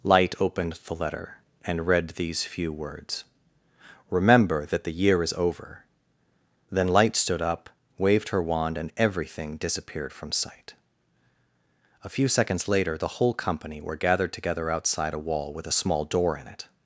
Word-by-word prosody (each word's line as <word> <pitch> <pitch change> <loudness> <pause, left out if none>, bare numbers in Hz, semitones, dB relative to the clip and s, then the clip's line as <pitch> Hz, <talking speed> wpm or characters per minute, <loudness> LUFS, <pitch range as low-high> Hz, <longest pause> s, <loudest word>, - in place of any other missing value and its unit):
Light 95 -2 +6
opened 90 -3 -1
the 85 - -8
letter 80 -2 -6 0.3
and 85 -2 -3
read 85 -2 +3
these 85 -3 -2
few 85 -3 -5
words: 75 -1 -7 0.9
"Remember 90 -5 +6
that - - -2
the 85 0 -6
year 95 -2 +5
is 85 - +1
over." 85 -2 -3 0.9
Then 95 -1 +2
Light 105 +5 +5
stood 90 -2 +2
up, 85 0 -3 0.3
waved 100 +3 +3
her 95 - +1
wand 80 -1 -2
and 80 0 -7
everything 80 -7 -1
disappeared - - -4
from - - -13
sight. - - -3 1.3
A - - -11
few 135 +1 +1
seconds 115 -8 +2
later, 95 -5 +1
the - - -5
whole 120 -1 +4
company 75 -3 -5
were 75 - -4
gathered 90 -1 +2
together 85 -1 -3
outside 80 -1 0
a 75 - -4
wall 75 -2 -4
with 80 +1 -10
a - - +3
small 75 0 0
door 85 +1 +1
in 70 - -15
it. - - -13
85 Hz, 165 wpm, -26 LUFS, 80-95 Hz, 1.3 s, Light